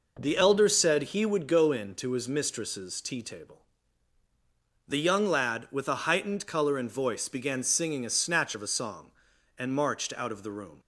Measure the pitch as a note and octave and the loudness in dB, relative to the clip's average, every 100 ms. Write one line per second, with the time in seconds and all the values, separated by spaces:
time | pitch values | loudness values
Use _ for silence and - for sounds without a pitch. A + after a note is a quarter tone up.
0 | _ - C#3 D#3+ F#3+ G#3 G#3 - E3+ D3 | _ -4 0 6 6 8 6 6 4 2
1 | C#3 G3 A3 G3+ C#3 E3 D#3 B2+ G2+ F#2 | 0 -2 0 0 2 4 4 2 -4 -8
2 | B2+ B2+ A#2 D3 C3+ - G#2 G2+ F#2 - | -4 -4 -2 -2 -2 -6 -8 -8 -8 -10
3 | - B2+ A2+ F2 D#2 - _ _ _ _ | -8 -10 -10 -14 -16 -20 _ _ _ _
4 | _ _ _ _ _ _ _ _ - C#3+ | _ _ _ _ _ _ _ _ -4 0
5 | E3 G3 G#3 D3 B2 A2+ - C#3 C3+ C3 | 2 4 4 2 2 -2 -4 -4 -2 -2
6 | D#3 F3+ G#3 G3+ - E3 D3 C#3 A#2+ A#2 | 2 2 0 -6 -2 0 2 0 -2 0
7 | C3 G2+ - C3 C3+ C3 A#2+ - E3 C#3+ | 0 -2 -6 -4 -4 -2 0 0 0 -2
8 | A#2 - - E3+ C#3+ A2 G2+ - A2+ F2 | -2 -2 2 2 0 -4 -4 -4 -4 -8
9 | C2+ _ _ _ _ - B2+ C3+ C#3+ A2+ | -16 _ _ _ _ -8 -2 0 0 0
10 | - - B2 G#2 G#2 G2+ F#2+ D2 | -6 -6 -6 -6 -8 -8 -10 -16